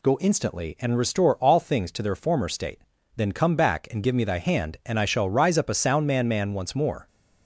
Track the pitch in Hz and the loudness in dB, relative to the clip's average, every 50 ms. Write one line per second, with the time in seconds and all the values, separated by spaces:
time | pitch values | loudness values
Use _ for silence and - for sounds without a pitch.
0 | - 139 135 - - 196 202 - - 107 - 87 85 80 - _ - 117 120 120 | 4 2 2 2 2 0 0 0 -2 -4 -4 -4 -8 -8 -6 _ -4 -2 0 0
1 | 123 - - - 180 151 117 - - 135 160 170 - - 151 120 92 87 - - | 0 0 0 2 2 2 2 4 4 4 4 4 2 0 -2 -2 -2 -4 -6 -4
2 | 104 104 95 - - 156 170 143 87 85 - - - 73 - _ _ _ _ _ | -4 -4 -4 -2 -2 -2 -2 0 -2 -4 -4 -6 -6 -8 -8 _ _ _ _ _
3 | _ _ _ - 107 101 95 - 156 170 170 143 160 120 82 76 - - - 107 | _ _ _ -2 -2 -2 0 0 0 2 2 2 2 2 0 -2 -6 -6 -8 -2
4 | 98 127 127 123 113 98 92 87 - 170 180 127 82 78 78 - _ - 113 110 | 0 0 0 2 0 0 -2 -2 0 0 0 0 -2 -4 -8 -12 _ -4 0 0
5 | 104 95 - 120 101 95 98 127 156 180 170 160 - - 107 - - 135 131 151 | 0 0 0 0 0 0 2 2 2 4 2 0 0 0 -2 -2 0 0 0 2
6 | 151 143 139 131 120 117 113 104 101 101 101 98 90 - - 131 151 131 87 - | 0 0 0 0 0 0 0 0 -2 -2 -4 -6 -6 -6 -4 -2 -2 -2 -4 -6
7 | - _ _ _ _ _ _ _ _ | -12 _ _ _ _ _ _ _ _